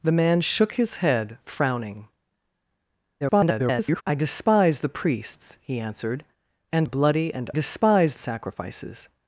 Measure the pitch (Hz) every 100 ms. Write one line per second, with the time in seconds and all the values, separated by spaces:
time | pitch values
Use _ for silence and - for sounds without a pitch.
0 | 160 165 165 175 160 - 220 - 233 -
1 | 170 120 107 117 - - 139 123 110 104
2 | 107 _ _ _ _ _ _ _ _ _
3 | _ _ 139 202 170 110 123 123 214 160
4 | - 143 151 - - 214 180 147 139 -
5 | 175 113 - - - - - 123 110 104
6 | 113 131 - _ _ _ _ 165 156 135
7 | 147 151 165 127 120 151 151 - 214 208
8 | 165 - - 113 - - 90 - - -
9 | - _